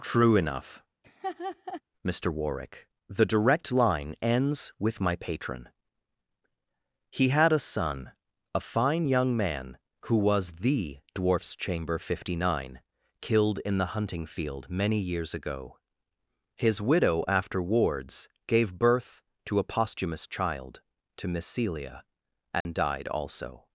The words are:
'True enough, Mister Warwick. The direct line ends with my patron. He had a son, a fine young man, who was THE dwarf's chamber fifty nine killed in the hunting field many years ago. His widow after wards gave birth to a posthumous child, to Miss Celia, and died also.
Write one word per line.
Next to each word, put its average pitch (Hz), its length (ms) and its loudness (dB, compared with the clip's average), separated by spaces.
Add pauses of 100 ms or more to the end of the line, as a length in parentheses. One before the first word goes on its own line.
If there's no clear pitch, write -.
'True 117 340 6
enough, 76 480 0 (1200)
Mister 90 280 -2
Warwick. 73 560 -6 (220)
The 101 160 4
direct 113 460 2
line 87 500 2
ends 135 560 0
with 107 240 -2
my 90 140 2
patron. 64 540 -8 (1400)
He 131 200 4
had 156 220 4
a 156 80 4
son, 71 520 -2 (420)
a 95 60 0
fine 147 480 0
young 127 320 2
man, 69 420 -4 (280)
who 117 100 4
was 101 340 4
THE 90 480 -2 (160)
dwarf's 90 400 0
chamber 82 440 -4
fifty 87 460 -4
nine 67 360 -2 (400)
killed 107 440 2
in 101 140 0
the 90 180 -2
hunting 95 280 -4
field 69 440 -6
many 104 300 0
years 87 360 -2
ago. 69 420 -8 (800)
His 110 240 2
widow 107 460 2
after 95 340 0
wards 87 680 0 (180)
gave 110 320 2
birth 120 440 0 (240)
to 101 120 2
a 95 60 2
posthumous 92 600 -2
child, 71 580 -6 (340)
to 95 100 -8
Miss 87 200 -2
Celia, 78 600 -4 (480)
and 85 220 -4
died 71 340 0
also. 65 540 -6 (120)